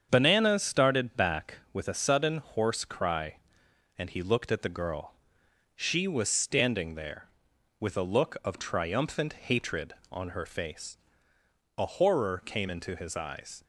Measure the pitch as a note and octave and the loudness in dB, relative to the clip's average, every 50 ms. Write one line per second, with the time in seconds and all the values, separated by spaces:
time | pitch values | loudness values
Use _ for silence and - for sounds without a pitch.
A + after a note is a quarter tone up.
0 | _ _ C3+ B2+ C3 D#3 F#3+ A3 A3+ G#3+ G#3 G3+ - - - - C3 C3+ C3 C3 | _ _ 6 6 8 8 6 6 6 4 4 2 0 0 4 6 6 6 6 2
1 | B2+ A2+ _ - F#2+ F2+ D#3 - - - - - _ _ _ G2 - - F#2 - | 0 0 _ 2 2 2 2 -2 -6 -10 -18 -20 _ _ _ -6 -4 -4 -4 -2
2 | - - C#3 C#3+ D3+ D#3 D#3+ D#3 - - - A2+ A2 A2+ A2+ - - - - - | 2 2 4 4 2 0 -2 -4 -8 -6 -2 0 2 2 0 -2 -8 -10 -4 -2
3 | G2 F2 E2 D#2 D#2 D2+ - _ _ _ _ _ _ _ _ _ _ _ _ - | 0 0 0 0 -2 -6 -10 _ _ _ _ _ _ _ _ _ _ _ _ -10
4 | F#2 F#2 - F#2 F2 F#2 A#2 B2 - - A2+ - - F#2+ E2+ F2 F2 E2+ D#2 C#2+ | -10 -6 -6 -6 2 2 2 2 2 -2 -4 -2 -2 -6 -4 -4 -4 -4 -4 -6
5 | - - _ _ _ _ _ _ _ _ _ _ _ _ _ - - - - E3+ | -8 -12 _ _ _ _ _ _ _ _ _ _ _ _ _ -6 -4 -2 0 0
6 | F#3 G3 E3+ B2 G2+ - - - - - - C#3 A#2+ B2 A#2 G2 E2 E2 D#2+ D#2+ | -2 0 -2 0 0 0 0 0 0 2 4 4 4 4 2 0 -4 -4 -6 -8
7 | D#2 D2+ - - - _ _ _ _ _ _ _ _ _ _ _ A2+ G2+ - G2+ | -8 -8 -10 -12 -16 _ _ _ _ _ _ _ _ _ _ _ -6 -4 -2 -2
8 | F#2 F2+ G2 B2 D#3+ - - - - G2+ F#2+ - - - - F#2 E2+ E2+ F#2 A#2+ | -2 2 2 2 2 0 -4 -6 -6 -6 -6 -6 -8 -4 -2 -2 -2 0 0 -2
9 | D3+ D#3 - - D3+ D#3 - - - - B2 A#2+ - - - E2 D2+ - - _ | -2 -2 -2 -4 -4 -4 -8 -12 -2 0 0 0 0 -4 -6 -6 -6 -8 -14 _
10 | _ _ - F2+ F#2 F2 F2 F2+ D#2+ - - - F2 D#2 D2+ - - - - _ | _ _ -10 -8 -8 -6 -6 -8 -8 -6 -6 -6 -6 -6 -8 -12 -14 -16 -16 _
11 | _ _ _ _ _ _ _ _ _ _ _ _ _ _ _ - G2 - - - | _ _ _ _ _ _ _ _ _ _ _ _ _ _ _ -4 -4 -4 2 4
12 | F3 G3+ F#3+ D3 A2 F#2+ F#2 F#2 - - - A2+ G2 F#2 F2 F2 - - F#2 - | 4 4 6 4 2 0 -2 -4 -8 -6 -4 -4 -4 -2 -6 -8 -6 -8 -8 -8
13 | F2+ D#2+ - E2+ D#2+ D2+ C#2 - - - - - _ | -8 -8 -6 -6 -6 -6 -10 -12 -14 -16 -18 -18 _